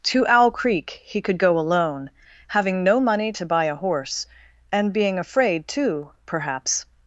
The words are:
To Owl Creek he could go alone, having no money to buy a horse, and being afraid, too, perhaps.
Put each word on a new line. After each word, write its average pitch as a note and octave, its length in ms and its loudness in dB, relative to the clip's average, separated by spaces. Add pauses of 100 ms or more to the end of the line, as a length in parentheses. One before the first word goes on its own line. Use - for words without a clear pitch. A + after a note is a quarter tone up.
To B3+ 240 2
Owl A#3+ 240 6
Creek A3 520 -2
he - 180 -6
could G3+ 160 -2
go F3 220 2
alone, D#3 500 0 (380)
having F#3+ 360 0
no G#3+ 160 4
money A3 340 0
to F#3 140 -8
buy E3 200 0
a D3 100 -2
horse, D#3 520 -6 (440)
and G#3 220 0
being G3 240 0
afraid, F3 500 0
too, D#3+ 440 -2 (140)
perhaps. D3 600 -4 (200)